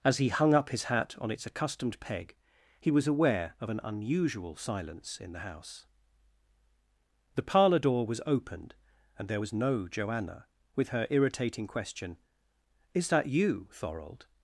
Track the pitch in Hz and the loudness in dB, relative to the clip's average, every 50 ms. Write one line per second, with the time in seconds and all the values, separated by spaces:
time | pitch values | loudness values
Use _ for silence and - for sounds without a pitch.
0 | - 139 127 - 139 120 - - 156 156 151 147 143 - - 110 - - 123 113 | 4 4 4 4 2 2 4 4 6 8 8 6 4 2 -4 -4 -2 0 0 0
1 | - - - - - 110 110 - - 120 _ - 156 156 - - 131 120 - _ | 0 -2 -6 -6 -4 -4 -4 -4 -8 -10 _ -4 -4 -4 -2 -4 -4 -4 -4 _
2 | - - 110 87 87 - - _ _ _ _ _ _ _ _ _ - 170 143 147 | -6 -6 -6 -6 -6 -10 -16 _ _ _ _ _ _ _ _ _ 0 4 4 4
3 | 139 147 147 143 165 143 110 90 85 - - _ 120 110 110 107 - 110 107 104 | 4 4 4 4 4 4 4 2 0 -4 -6 _ -6 -6 -4 -4 -4 -6 -6 -6
4 | 107 117 151 185 175 147 117 107 90 85 76 - - - 107 98 87 78 80 80 | -2 0 0 2 2 0 0 -4 -8 -10 -10 -8 -6 -4 -4 -4 -6 -8 -10 -12
5 | - - - - - 90 85 85 87 98 82 78 - - - - - _ _ _ | -12 -14 -12 -12 -12 -12 -10 -10 -10 -10 -12 -12 -16 -16 -18 -18 -20 _ _ _
6 | _ _ _ _ _ _ _ _ _ _ _ _ _ _ _ _ _ _ _ _ | _ _ _ _ _ _ _ _ _ _ _ _ _ _ _ _ _ _ _ _
7 | _ _ _ _ _ _ _ - 135 - - 196 196 190 180 160 143 139 123 123 | _ _ _ _ _ _ _ -6 -6 2 6 6 6 8 6 4 4 4 2 2
8 | 120 107 117 113 - 156 147 123 - - - 80 - - - _ _ _ _ _ | 0 -2 -4 -4 0 0 0 0 0 -6 -12 -12 -12 -16 -18 _ _ _ _ _
9 | _ _ _ - - 95 110 104 107 101 110 107 120 135 135 113 92 87 - 110 | _ _ _ -10 -6 -4 -2 -4 -2 -2 -2 0 0 0 0 0 -2 -4 -4 -4
10 | 101 101 113 113 101 82 87 - - _ _ _ _ _ _ - 131 - - 117 | -4 -2 -2 -4 -4 -6 -10 -14 -18 _ _ _ _ _ _ -4 -2 -2 -2 -4
11 | 110 - 147 139 139 131 - - 127 117 - - 107 - - 117 98 - - - | -2 2 2 2 4 2 0 -2 -4 -4 -4 -6 -10 -6 -6 -6 -6 -6 -10 -10
12 | 98 90 85 - _ _ _ _ _ _ _ _ _ _ _ _ _ _ _ 180 | -10 -10 -10 -14 _ _ _ _ _ _ _ _ _ _ _ _ _ _ _ -4
13 | 170 - 170 151 - 143 131 160 202 202 123 - 92 - - - - 82 80 80 | 0 2 2 2 2 2 0 2 2 2 0 -2 -6 -14 -12 -8 -6 -6 -6 -8
14 | 76 76 - - - _ _ _ | -10 -12 -16 -18 -20 _ _ _